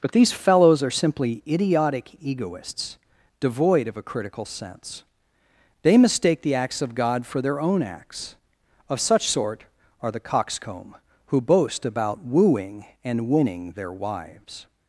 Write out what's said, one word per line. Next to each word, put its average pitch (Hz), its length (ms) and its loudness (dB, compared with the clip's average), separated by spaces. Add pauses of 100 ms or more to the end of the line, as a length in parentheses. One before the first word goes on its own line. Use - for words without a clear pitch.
But - 100 -4
these 233 200 6
fellows 175 500 6
are 131 100 -2
simply 123 560 -2
idiotic 156 720 -2
egoists, 120 800 -10 (420)
devoid 139 480 2
of 107 100 -10
a 107 40 -12
critical 104 440 -10
sense. - 580 -16 (800)
They 180 140 8
mistake 196 440 4
the 143 140 0
acts 127 260 -4
of 120 140 -6
God 120 300 -2
for - 160 -6
their 143 180 -4
own 175 220 0
acts. - 540 -12 (540)
Of 135 100 -4
such - 300 2
sort 107 380 -4 (360)
are 113 100 -4
the 113 80 -10
coxcomb 101 760 -6 (320)
who 135 140 0
boast 156 440 0
about 110 380 -4
wooing 123 640 0 (180)
and 117 260 -4
winning 90 460 0
their 95 160 -10
wives. 95 760 -12 (220)